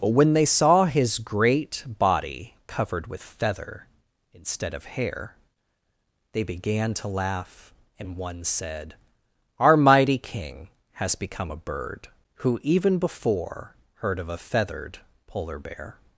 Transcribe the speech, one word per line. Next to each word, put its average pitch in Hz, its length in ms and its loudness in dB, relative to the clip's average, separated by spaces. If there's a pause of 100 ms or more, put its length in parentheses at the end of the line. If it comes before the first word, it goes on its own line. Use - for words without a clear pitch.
But 101 80 2
when 147 240 6
they 156 120 4
saw 165 400 6
his 131 340 2
great 117 680 0
body 85 680 -2 (100)
covered 92 400 -4
with - 160 -12
feather - 680 -6 (460)
instead 90 400 -6
of 71 120 -12
hair - 500 -8 (1000)
they 110 100 -2
began 107 520 -2
to - 120 -6
laugh, 95 680 -6 (260)
and 92 180 -10
one 87 260 -8
said: 80 520 -6 (640)
“Our 151 180 8
mighty 139 400 6
king 76 520 -12 (240)
has 95 200 -2
become - 380 -6
a 76 40 -8
bird! 71 520 -10 (280)
Who 123 280 0
even 185 340 2
before - 760 -4 (200)
heard 92 260 -4
of 85 80 -8
a 85 80 -6
feathered 80 600 -6 (280)
polar 82 320 -8
bear? - 400 -14 (180)